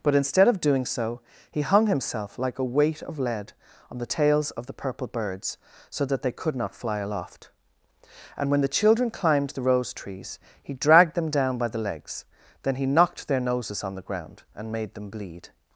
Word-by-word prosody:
But 145 Hz, -1 st, +3 dB
instead 140 Hz, +7 st, +5 dB
of 240 Hz, -6 st, +4 dB
doing 140 Hz, -5 st, +2 dB
so, 120 Hz, 0 st, -3 dB, 0.3 s
he 150 Hz, -, -1 dB
hung 205 Hz, +9 st, +5 dB
himself 120 Hz, -, -2 dB
like 130 Hz, 0 st, -2 dB
a 130 Hz, -, -1 dB
weight 150 Hz, +5 st, +1 dB
of 160 Hz, -4 st, -9 dB
lead 115 Hz, -6 st, -3 dB, 0.4 s
on 125 Hz, -, -8 dB
the 120 Hz, -, -5 dB
tails 150 Hz, +1 st, +2 dB
of 115 Hz, -, -9 dB
the -, -, -10 dB
Purple 130 Hz, -1 st, -5 dB
Birds, 100 Hz, -6 st, -4 dB, 0.3 s
so 140 Hz, -, -2 dB
that 135 Hz, +1 st, -2 dB
they 130 Hz, -, 0 dB
could 155 Hz, +4 st, -4 dB
not 120 Hz, -, -4 dB
fly 110 Hz, -3 st, -3 dB
aloft. 100 Hz, -3 st, -7 dB, 0.8 s
And 140 Hz, -, -2 dB
when 145 Hz, 0 st, +3 dB
the 135 Hz, -, +3 dB
children 220 Hz, -, +4 dB
climbed 145 Hz, -8 st, +1 dB
the 135 Hz, -, -7 dB
rose 125 Hz, -2 st, +2 dB
trees, 95 Hz, -1 st, -10 dB, 0.2 s
he 140 Hz, -, -8 dB
dragged 160 Hz, +5 st, +7 dB
them 165 Hz, -2 st, -1 dB
down 135 Hz, -4 st, +1 dB
by 120 Hz, -1 st, 0 dB
the 115 Hz, -, -7 dB
legs. 100 Hz, -9 st, -6 dB, 0.4 s
Then 135 Hz, -1 st, 0 dB
he 135 Hz, +1 st, -2 dB
knocked 165 Hz, +6 st, +3 dB
their 135 Hz, -3 st, +1 dB
noses 125 Hz, -5 st, -2 dB
on 95 Hz, -1 st, -5 dB
the 95 Hz, -, -9 dB
ground, 90 Hz, -4 st, -8 dB
and 110 Hz, +1 st, -8 dB
made 110 Hz, -3 st, -5 dB
them 105 Hz, -1 st, -9 dB
bleed. 95 Hz, -5 st, -11 dB
130 Hz, 205 wpm, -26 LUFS, 110-150 Hz, 0.8 s, dragged